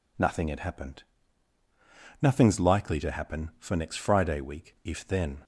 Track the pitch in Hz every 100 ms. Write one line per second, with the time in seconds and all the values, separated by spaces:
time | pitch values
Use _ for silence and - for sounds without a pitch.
0 | _ - 92 - 78 71 92 - 67 -
1 | _ _ _ _ _ _ _ _ _ -
2 | - - 143 131 117 92 90 98 - 78
3 | 76 76 78 78 80 _ - 87 80 -
4 | - 101 85 73 67 76 - _ 85 78
5 | - 95 82 69